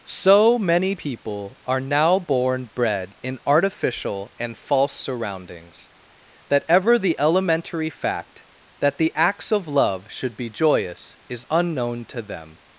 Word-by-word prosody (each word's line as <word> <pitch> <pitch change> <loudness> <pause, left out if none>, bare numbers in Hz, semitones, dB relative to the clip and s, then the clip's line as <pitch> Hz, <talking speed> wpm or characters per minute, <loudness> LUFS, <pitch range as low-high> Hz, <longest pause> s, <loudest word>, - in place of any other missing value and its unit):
So 210 +5 +6
many 190 -1 +1
people 110 - -7
are 130 +1 0
now 150 +7 +3
born 130 - -1
bred 100 -5 -2
in 130 0 -6
artificial 140 - 0
and 115 -1 -5
false 140 -1 +1
surroundings, 95 -9 -5 0.6
that 140 0 +2
ever 200 +8 +5
the 185 -6 0
elementary 165 0 +1
fact - - -6 0.4
that 145 0 +1
the 160 0 +1
acts 180 +8 +1
of 205 -5 0
love 105 -9 0
should 125 -4 -5
be 120 -2 -6
joyous 110 - -1
is 120 0 -8
unknown 130 -8 -1
to 120 - -7
them. 80 -7 -12
135 Hz, 135 wpm, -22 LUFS, 115-170 Hz, 0.6 s, So